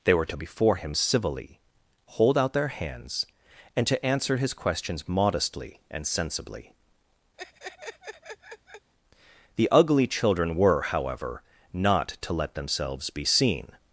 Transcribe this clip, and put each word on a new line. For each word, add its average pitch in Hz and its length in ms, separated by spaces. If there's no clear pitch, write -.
They 95 100
were 82 120
to 76 120
before 104 400
him 76 180
civilly, 78 640
hold 131 320
out 131 160
their 143 160
hands, - 560
and 120 120
to - 180
answer 131 320
his 131 160
questions 85 540
modestly 90 760
and 78 160
sensibly. 58 680
The 117 140
ugly 147 360
children 85 480
were, 85 280
however, 64 600
not 92 500
to - 100
let 80 220
themselves 71 560
be 73 140
seen. 95 440